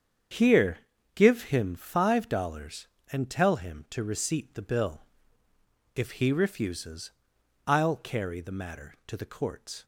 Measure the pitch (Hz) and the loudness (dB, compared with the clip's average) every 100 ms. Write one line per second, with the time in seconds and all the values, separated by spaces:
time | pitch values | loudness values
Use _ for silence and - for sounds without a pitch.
0 | _ _ _ - 240 202 95 - _ _ | _ _ _ 2 6 8 6 -2 _ _
1 | _ - 214 233 - 131 98 85 - 175 | _ 6 8 8 0 0 0 -6 -2 0
2 | 196 233 233 104 87 78 73 - - _ | 2 2 0 -4 -4 -8 -14 -16 -18 _
3 | _ 135 131 - 190 147 90 76 - - | _ -6 -4 2 2 2 -6 -12 -10 -6
4 | 107 104 - 160 - - 101 120 101 76 | -4 -4 -2 -4 -6 -14 -4 -2 -2 -4
5 | _ _ _ _ _ _ _ _ _ - | _ _ _ _ _ _ _ _ _ -8
6 | 120 - 131 143 196 - 101 85 82 82 | -6 0 0 2 0 -2 -4 -4 -12 -14
7 | - _ _ _ _ _ - 147 160 147 | -16 _ _ _ _ _ 0 2 2 -2
8 | - 120 92 87 87 95 90 76 73 - | -6 -4 -4 -8 -8 -8 -8 -12 -16 -20
9 | - 104 - - 120 73 - - | -12 -10 -10 -6 -8 -8 -16 -16